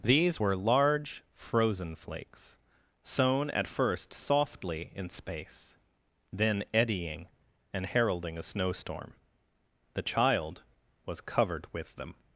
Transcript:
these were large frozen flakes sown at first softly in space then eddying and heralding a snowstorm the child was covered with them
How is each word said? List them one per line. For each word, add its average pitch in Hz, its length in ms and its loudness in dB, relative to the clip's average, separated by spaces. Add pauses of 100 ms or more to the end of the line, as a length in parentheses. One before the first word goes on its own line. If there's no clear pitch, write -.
these 156 380 4
were 98 160 4
large 139 680 2 (100)
frozen 98 600 0
flakes - 600 -12 (480)
sown 135 460 2
at - 180 -2
first - 460 -2
softly 95 840 -2
in 92 140 -6
space - 680 -10 (560)
then 101 320 0 (100)
eddying 92 540 0 (460)
and 95 120 -4
heralding 90 540 0
a 82 60 -6
snowstorm - 720 -4 (800)
the 92 80 -2
child 107 580 0 (460)
was 87 120 -6
covered 90 540 0
with 82 220 -8
them 67 180 -10 (220)